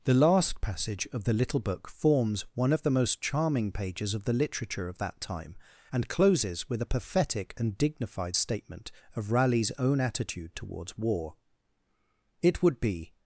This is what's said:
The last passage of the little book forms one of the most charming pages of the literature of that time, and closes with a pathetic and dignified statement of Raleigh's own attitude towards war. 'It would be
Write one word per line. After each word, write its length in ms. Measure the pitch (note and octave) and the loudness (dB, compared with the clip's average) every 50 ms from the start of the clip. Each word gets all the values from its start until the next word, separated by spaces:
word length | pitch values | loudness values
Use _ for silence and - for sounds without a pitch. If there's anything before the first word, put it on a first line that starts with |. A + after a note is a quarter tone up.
| _ | _
The 120 | C3 B2+ | 4 6
last 460 | B2+ C#3+ E3 F#3 F#3+ - - - - | 6 6 6 6 4 2 0 -2 -2
passage 460 | - A2 F#2+ - - - G#2 G2 - - - | -2 -2 -2 -4 -4 -6 -4 -6 -6 -6 -6
of 120 | A#2+ F#2+ | -2 0
the 80 | A#2+ A2 | 0 2
little 260 | G#2+ B2 - - C3+ | 2 2 0 0 -2
book 280 | G2+ G#2 F#2 - - | -2 -2 -4 -4 -8
forms 600 | - - - - D3+ D3+ C3+ A#2 A2 G#2+ G2+ - - _ | -20 -10 0 4 4 4 4 4 2 0 -4 -6 -8 _
one 180 | A#2+ B2+ C3 | 0 2 2
of 120 | D3+ D#3 - | 2 2 2
the 60 | D3 | 2
most 300 | C3 C3 B2 G#2+ - _ | 2 2 2 0 -2 _
charming 500 | - - - D3 D#3+ D#3+ D3 B2+ G#2+ G2+ | -4 -2 0 0 0 2 0 0 0 -2
pages 440 | - - G2+ F#2 F2+ - A2 G2+ G#2 | -2 -4 -4 -4 -4 -4 -4 -4 -4
of 100 | A2 G2+ | -2 -2
the 80 | B2 | 0
literature 560 | A#2 A#2+ D3+ - - - A2+ - - - F2+ F2 | 0 0 0 -2 -2 -8 -8 -6 -6 -6 -6 -6
of 80 | F2+ | -6
that 240 | - G#2 F2+ - _ | -6 -6 -6 -6 _
time, 380 | - - F#2+ E2 D#2+ D2+ F#2 - - - - - _ - | -8 -8 -6 -8 -8 -10 -16 -18 -20 -20 -20 -20 _ -4
and 160 | - B2 A#2 - | -4 -4 -2 -2
closes 640 | - - F#3+ G3 F#3+ D3+ A2 F#2+ F2 - - - | 2 4 4 4 4 4 0 -4 -4 -8 -6 -6
with 100 | B2 G#2+ | -4 -4
a 120 | A#2 - | 0 0
pathetic 600 | - B2 - - - F#3+ D#3+ - - G#2+ F#2 _ - - | 0 -2 -2 0 0 0 0 2 -2 -6 -6 _ -4 -2
and 180 | A#2 A2+ G2 | -2 -2 2
dignified 600 | - C#3+ D3+ D3+ - A#2+ G#2+ - - F2+ F2 F2+ | 2 0 0 0 -4 -6 -6 -4 -6 -4 -2 -2
statement 560 | - - - A#2+ G#2 _ - F#2 F2 - - - - _ - - | -4 -2 -2 -4 -6 _ -10 -16 -14 -14 -16 -20 -20 _ -10 -8
of 160 | A#2 G#2+ G2+ | -8 -2 0
Raleigh's 400 | A2+ B2 C3 B2+ A#2+ A#2 A2 G2+ - - | 2 4 4 4 2 2 0 0 -2 0
own 200 | B2+ C3 C#3+ C#3 | 0 2 2 2
attitude 560 | C3 A#2+ - - A2 - - F2+ E2 E2 _ | 0 -2 -2 -4 -6 -6 -6 -10 -10 -12 _
towards 440 | - G#2 F#2 F2+ F2 F2 F2 - - | -12 -12 -10 -10 -10 -10 -10 -8 -4
war. 380 | A2 A2+ G#2+ E2+ D#2+ D2+ - _ _ _ _ _ _ _ _ _ _ _ _ _ _ _ _ _ _ _ _ _ | -2 0 0 0 -2 -8 -12 _ _ _ _ _ _ _ _ _ _ _ _ _ _ _ _ _ _ _ _ _
'It 180 | - F3+ - - | 2 2 2 4
would 180 | - E3+ C#3 - | 2 2 2 2
be 360 | - A2+ F#2 E2 - - _ _ _ | -2 -2 -2 -2 -8 -14 _ _ _